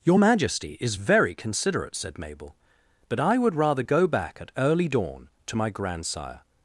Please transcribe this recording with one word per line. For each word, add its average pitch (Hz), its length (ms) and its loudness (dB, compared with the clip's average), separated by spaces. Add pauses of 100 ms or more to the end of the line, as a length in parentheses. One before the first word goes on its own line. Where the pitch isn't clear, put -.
"Your 175 140 6
majesty 175 640 2
is 113 160 -2
very 104 400 2
considerate," 110 640 -4
said 85 240 -10
Mabel, 76 360 -14 (540)
"but 113 100 -2
I 202 200 2
would 233 160 2
rather 147 280 2
go 160 260 2
back 107 340 -2
at - 160 -14
early 156 320 2
dawn 73 400 -4 (160)
to - 100 -10
my 110 140 0
grandsire." 82 720 -8 (240)